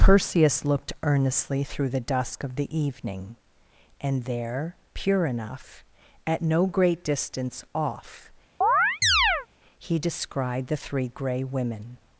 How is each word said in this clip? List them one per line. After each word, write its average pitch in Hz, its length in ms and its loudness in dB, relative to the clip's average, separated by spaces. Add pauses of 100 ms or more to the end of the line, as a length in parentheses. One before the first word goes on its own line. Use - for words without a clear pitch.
Perseus 180 640 6
looked 143 280 -2 (100)
earnestly 139 600 0
through 139 260 -4
the 127 100 -2
dusk 127 440 -4
of 127 120 -8
the 147 200 -4
evening, 117 600 -4 (640)
and 135 240 -2
there, 123 500 -4 (180)
pure 196 320 0
enough, 120 580 -6 (420)
at 160 160 -2
no 165 240 2
great 180 380 2
distance - 640 -4 (100)
off, - 540 -6 (1500)
he 165 200 -4
descried 131 680 -4
the 147 80 0
Three 131 320 -4
Gray 127 340 -4
Women. 123 540 -4 (240)